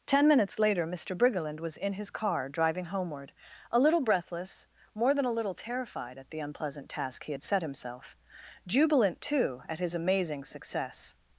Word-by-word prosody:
Ten 285 +1 +6
minutes 255 -10 +5
later 205 -6 +3
Mister 180 +2 -3
Briggerland 180 -8 +1
was 165 -1 -5
in 200 0 -2
his 205 +1 -4
car 175 -11 -2
driving 160 +4 0
homeward, 170 -6 -5 0.4
a 235 - +5
little 310 +5 +5
breathless, 180 -6 -1 0.3
more 240 +6 +4
than 280 -2 +1
a 245 - +1
little 225 -4 -2
terrified 230 - -6
at 135 - -16
the 155 - -6
unpleasant 145 -1 -6
task 130 -1 -2
he 150 - -4
had 140 0 -4
set 200 -2 +4
himself; 125 -5 -5 0.5
jubilant, 255 - +4
too, 245 - 0
at 160 +1 -5
his 175 -1 0
amazing 170 -5 0
success. - - -1
180 Hz, 175 wpm, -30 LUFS, 155-225 Hz, 0.5 s, Ten